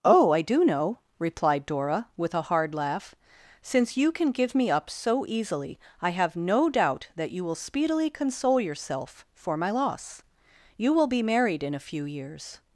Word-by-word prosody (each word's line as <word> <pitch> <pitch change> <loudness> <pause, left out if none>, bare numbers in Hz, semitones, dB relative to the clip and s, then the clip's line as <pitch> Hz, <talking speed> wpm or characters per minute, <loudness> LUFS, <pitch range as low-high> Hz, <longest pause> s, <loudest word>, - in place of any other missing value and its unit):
"Oh, 345 -3 +8
I 155 +1 +4
do 250 - +3
know," 190 - +2 0.2
replied 155 -4 +1
Dora 150 +8 -2
with 170 0 -3
a 165 -2 0
hard 160 -2 0
laugh. 150 +5 -4 0.5
"Since 245 -2 +1
you 300 +4 +4
can 330 -4 +1
give 250 +1 -1
me 255 -2 +3
up 150 +1 0
so 235 +3 -1
easily, 210 -11 -4 0.2
I 175 +1 +1
have 175 -2 0
no 205 - +3
doubt 265 - +1
that 160 -2 -5
you 180 0 -6
will 165 -1 -3
speedily 315 - -1
console 260 -3 +1
yourself 145 - -6
for 160 -4 -4
my 175 +4 -1
loss. 260 +6 -3 0.5
You 255 +7 +2
will 315 -2 +5
be 250 -2 0
married 225 -7 +2
in 145 0 -3
a - - -7
few 145 +1 -7
years." 145 +1 -11
185 Hz, 185 wpm, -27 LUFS, 155-255 Hz, 0.5 s, Oh